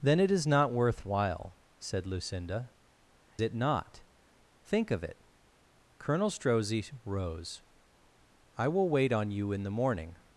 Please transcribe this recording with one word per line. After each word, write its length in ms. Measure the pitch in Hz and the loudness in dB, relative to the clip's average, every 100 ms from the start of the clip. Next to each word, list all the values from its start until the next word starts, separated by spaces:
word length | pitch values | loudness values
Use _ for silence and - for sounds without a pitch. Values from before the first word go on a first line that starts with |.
"Then 160 | 139 160 | 4 4
it 120 | 190 | 4
is 140 | 190 | 2
not 280 | 151 143 143 | 4 4 4
worth 320 | 120 120 - | 2 2 0
while," 500 | 95 101 101 82 92 - _ _ | -2 0 0 -2 -10 -18 _ _
said 260 | - 95 | -6 -6
Lucinda. 680 | 92 92 - 95 87 104 123 _ _ _ _ _ _ - | -4 -6 -6 -8 -6 -6 -8 _ _ _ _ _ _ -4
"It 120 | 110 | -4
not? 500 | 113 131 127 - - - _ _ _ _ _ | 0 0 0 -4 -20 -20 _ _ _ _ _
Think 280 | - 208 220 | -2 0 0
of 120 | 98 | -2
it." 160 | 82 - _ _ _ _ _ _ _ _ | -4 -12 _ _ _ _ _ _ _ _
Colonel 320 | - 156 208 | -2 0 0
Strozzi 600 | - 131 117 104 110 - 127 | 0 2 2 2 -2 -4 -12
rose. 560 | 104 98 90 82 82 - _ _ _ _ _ _ _ _ _ - | -6 -4 -4 -6 -12 -14 _ _ _ _ _ _ _ _ _ -2
"I 100 | 123 | 0
will 220 | 180 185 | 2 2
wait 220 | 147 131 | 4 4
on 200 | 110 104 | 4 2
you 200 | 101 101 | -2 0
in 120 | 98 | -2
the 60 | 98 | -2
morning. 460 | 107 131 98 80 - - | 0 0 0 -6 -14 -20